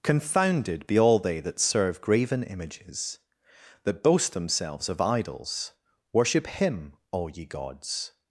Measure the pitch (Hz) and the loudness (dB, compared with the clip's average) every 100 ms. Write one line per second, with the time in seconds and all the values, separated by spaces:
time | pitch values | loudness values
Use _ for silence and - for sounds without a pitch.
0 | - 147 - 190 190 175 92 80 - 104 | 2 2 2 2 2 0 -2 -6 2 6
1 | 113 113 92 80 82 - - 110 95 85 | 6 6 2 -4 -6 -2 0 2 0 -2
2 | - 110 123 127 120 95 82 - 90 - | 2 2 2 -2 -4 -8 -10 -12 -14 -10
3 | - - _ _ _ - - _ - 90 | -10 -12 _ _ _ -20 -20 _ -6 2
4 | 156 180 - - 85 - 82 73 - 90 | 4 4 2 -4 -2 -2 -4 -6 -6 0
5 | 92 120 101 - - - - _ _ _ | 2 2 -2 -8 -10 -8 -10 _ _ _
6 | _ 113 120 160 - - 190 101 73 _ | _ 2 4 0 -2 -2 -2 -2 -10 _
7 | _ 92 85 82 80 71 67 67 - - | _ -6 -4 -8 -12 -10 -10 -10 -10 -8
8 | - _ _ | -10 _ _